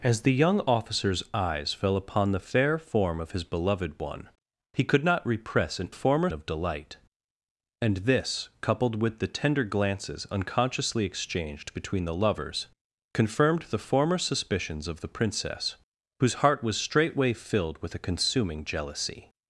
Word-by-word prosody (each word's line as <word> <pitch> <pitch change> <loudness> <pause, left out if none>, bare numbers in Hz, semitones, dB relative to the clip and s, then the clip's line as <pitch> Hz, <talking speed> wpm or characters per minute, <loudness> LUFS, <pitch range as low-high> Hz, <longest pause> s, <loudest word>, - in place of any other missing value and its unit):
As 120 -4 +3
the 135 +3 +5
young 165 +10 +5
officer's 110 -6 +1
eyes - - -1
fell 95 -1 +1
upon 100 +1 +1
the 95 - 0
fair 140 - +2
form 100 - 0
of 80 -1 -7
his 95 -4 -4
beloved 90 -1 -2
one, - - -8 0.4
he - - +2
could 145 0 +4
not 175 -1 +3
repress 110 -7 0
an 90 - -6
former 150 +7 +2
of - - -10
delight; 80 -3 -5 0.8
and 105 -5 +2
this, 125 +6 +1
coupled 115 -3 +1
with 115 -1 -1
the - - 0
tender 145 -1 +1
glances 100 -2 -2
unconsciously 120 +3 0
exchanged 75 -5 -5
between 95 -3 -4
the 85 -1 -4
lovers, 105 +2 0 0.5
confirmed 150 +9 +3
the 110 - -1
former 145 - +2
suspicions 105 - -1
of 80 - -7
the - - -9
Princess, - - -2 0.4
whose 125 0 +2
heart 145 -4 +5
was 110 -2 0
straightway 140 -5 +3
filled 105 -7 -3
with - - -8
a - - -6
consuming 85 - 0
jealousy. 75 -1 -5
110 Hz, 155 wpm, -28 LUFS, 90-130 Hz, 0.8 s, the